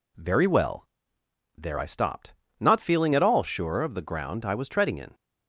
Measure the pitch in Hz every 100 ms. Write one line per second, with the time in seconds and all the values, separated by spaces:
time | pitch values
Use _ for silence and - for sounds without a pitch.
0 | _ - 85 104 190 143 67 - _ _
1 | _ _ _ _ _ - 80 73 73 -
2 | 95 - - _ _ _ 120 220 - 170
3 | 160 139 190 220 95 - 82 90 151 92
4 | 80 80 69 104 110 107 139 - 190 78
5 | 60 - _ _